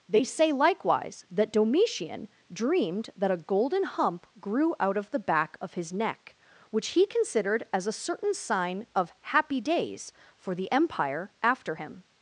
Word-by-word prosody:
They 215 +2 +5
say 315 +5 +3
likewise 305 +6 +2
that 215 +4 +1
Domitian 310 - +2 0.2
dreamed 225 - 0
that 195 -1 +1
a 185 - +1
golden 215 - +1
hump 295 - -2
grew 275 +12 +1
out 195 +1 +1
of 205 0 -4
the 280 - -1
back 155 -5 0
of 185 -5 -10
his 175 -1 -6
neck, 220 +3 -4 0.3
which 220 -1 -1
he 365 +3 +5
considered 235 - 0
as 195 0 -1
a 220 - 0
certain 350 - -2
sign 195 - -2
of 185 -4 0
happy 295 -2 +2
days 325 +6 -2 0.2
for 190 - -6
the 190 +1 -6
empire 205 - 0
after 235 -8 +1
him. 160 +4 -13
220 Hz, 160 wpm, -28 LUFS, 190-305 Hz, 0.3 s, They